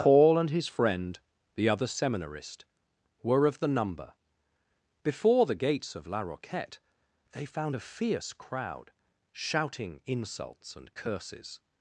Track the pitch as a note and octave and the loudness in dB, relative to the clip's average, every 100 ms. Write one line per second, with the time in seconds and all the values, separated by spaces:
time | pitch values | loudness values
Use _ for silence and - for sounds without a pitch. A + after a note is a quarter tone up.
0 | C#3 C#3 D3+ E3 E3 E3+ - - A#2 F2+ | 8 10 8 6 2 -2 -4 0 2 2
1 | F2+ F2 _ _ _ - G#2+ G#2+ B2+ - | -4 -8 _ _ _ 0 2 2 -2 -2
2 | C#3 G#2 D#2 D2+ - - - _ _ _ | -2 -2 -6 -10 -14 -18 -20 _ _ _
3 | _ _ A2 C3 D3 C#3 D3+ C3+ G#2 E2 | _ _ 0 4 4 2 0 0 -2 -6
4 | C2+ _ _ _ _ _ _ _ _ _ | -12 _ _ _ _ _ _ _ _ _
5 | D3+ C#3+ G#3+ B3 D3+ F#2 C3 D3+ - - | -4 2 4 6 4 2 0 0 -4 -12
6 | D2+ G2+ F#2 D2+ - F3+ - - _ _ | -6 -6 -6 -8 -8 -8 -8 -14 _ _
7 | _ _ _ - D3 D#3 D3+ B2+ - - | _ _ _ -12 -8 -6 -4 -6 -8 -4
8 | A#3 B2+ - - - C3 A2 C2+ - _ | -2 -2 -6 -16 -10 -8 -6 -10 -14 _
9 | _ _ _ - - D#3+ D#3 - G2 D2 | _ _ _ -12 -4 -2 -2 -6 -10 -10
10 | - B2 G#2+ - C2 - - - C2 - | -6 -4 -4 -8 -12 -12 -18 -18 -18 -10
11 | A#2 G2 - - - - _ _ | -6 -6 -8 -16 -16 -20 _ _